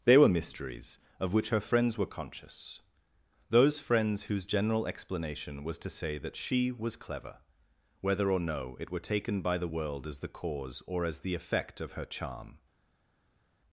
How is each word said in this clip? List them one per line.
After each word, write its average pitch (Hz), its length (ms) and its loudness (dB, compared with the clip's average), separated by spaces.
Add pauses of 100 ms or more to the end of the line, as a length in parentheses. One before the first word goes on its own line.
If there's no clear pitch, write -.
They 123 140 10
were 143 120 10
mysteries 67 680 -2 (220)
of 92 140 0
which 104 160 2
her 110 100 4
friends 120 380 2
were 101 100 0
conscious - 760 -10 (680)
those 135 280 6
friends 110 440 2
whose 98 220 -2
general 110 420 0
explanation 76 760 -6
was 82 140 -4
to - 120 -6
say 78 280 -4
that 73 200 -8
she 123 340 0
was 113 240 -4
clever, - 440 -8 (600)
whether 98 320 2
or 92 80 2
no 71 400 -2
it - 100 -6
were 87 200 -6
taken 104 320 0
by 90 160 0
the 85 100 -2
world 76 400 -4
as 78 140 -6
the - 80 -6
cause 69 580 -6
or 90 180 -2
as 82 180 -2
the 92 120 -2
effect - 480 -4
of 78 120 -8
her 80 120 -6
charm. 57 540 -10 (1160)